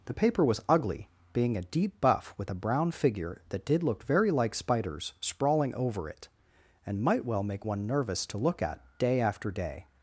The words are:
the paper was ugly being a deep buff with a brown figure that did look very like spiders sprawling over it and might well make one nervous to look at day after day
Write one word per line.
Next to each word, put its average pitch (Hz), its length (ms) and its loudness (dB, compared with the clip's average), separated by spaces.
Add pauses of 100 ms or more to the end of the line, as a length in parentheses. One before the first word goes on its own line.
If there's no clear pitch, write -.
the - 80 -8
paper 220 300 2
was 117 240 2
ugly 143 420 0 (240)
being 120 220 2
a 92 60 -2
deep 175 400 -2
buff 113 360 2
with 98 120 -6
a 101 60 -4
brown 123 360 0
figure 104 580 0
that - 160 -6
did 170 180 2
look 123 200 0
very 190 280 2
like 120 240 0
spiders 101 680 -2
sprawling 143 540 0
over 101 340 -2
it - 180 -14 (580)
and 101 160 -2
might 190 240 0
well 110 180 0
make 101 240 -6
one 101 200 -2
nervous 113 420 -2
to - 100 -8
look 147 260 0
at 78 180 -4 (160)
day 127 240 2
after 107 300 0
day 87 340 -6 (180)